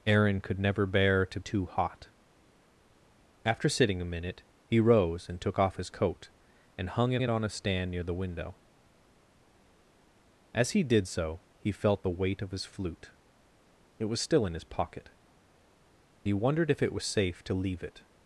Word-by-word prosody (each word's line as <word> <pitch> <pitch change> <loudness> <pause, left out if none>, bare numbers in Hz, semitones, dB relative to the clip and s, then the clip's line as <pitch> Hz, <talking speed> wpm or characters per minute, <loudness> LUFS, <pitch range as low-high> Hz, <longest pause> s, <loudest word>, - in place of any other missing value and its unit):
Aaron 105 -2 +5
could 95 - -5
never 100 +1 +2
bear 95 0 +5
to 100 - -8
too 100 -3 -1
hot. - - -3 1.4
After 115 +8 +2
sitting 110 -11 +3
a 85 -1 -6
minute, 90 +2 -7 0.2
he 115 -1 +4
rose 95 -7 +5
and 90 +1 -9
took 100 0 -3
off 95 -1 +3
his 90 -1 -7
coat, - - -2 0.5
and 90 -1 -5
hung 120 +4 +2
it 125 0 +1
it 125 -2 +1
on 110 -1 +1
a 105 - -1
stand 90 -3 -2
near 90 0 -4
the 90 0 -4
window. 90 0 -7 2.0
As 120 +2 +3
he 210 -2 +4
did 110 - +3
so 80 -4 -4 0.2
he 105 - -2
felt 100 0 +1
the 95 - +1
weight 95 +2 -2
of 100 -2 -8
his 95 +1 -4
flute 90 -5 -9 0.9
it 110 - -2
was 115 +1 -1
still 110 - +4
in 85 - -5
his 80 - -9
pocket. - - -6 1.2
He 100 - +2
wondered 145 +10 +2
if 140 - +3
it - - +1
was 105 - -5
safe 90 -5 0
to 95 - -2
leave 95 -2 -3
it. - - -12
100 Hz, 180 wpm, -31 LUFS, 90-110 Hz, 2.0 s, Aaron